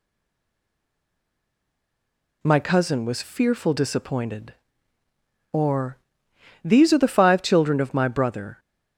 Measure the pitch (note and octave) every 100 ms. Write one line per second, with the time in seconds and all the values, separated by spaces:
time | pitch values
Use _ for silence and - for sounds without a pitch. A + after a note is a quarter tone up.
0 | _ _ _ _ _ _ _ _ _ _
1 | _ _ _ _ _ _ _ _ _ _
2 | _ _ _ _ D#3 D3 - F#3 F3 C3
3 | A2+ A#2+ - - A#3+ A#3+ F3 C#3 C3+ C3+
4 | - C3 A#2 G#2+ A#2 _ _ _ _ _
5 | _ _ _ _ _ D#3 D3+ C#3 B2+ C3
6 | _ _ _ _ - _ E3 A#3 D#4+ D4+
7 | C4 - F#3 F#3 - F3 D3+ C#3+ C3 C#3
8 | C3 A#2+ B2+ G#2+ G2+ A2 _ _ _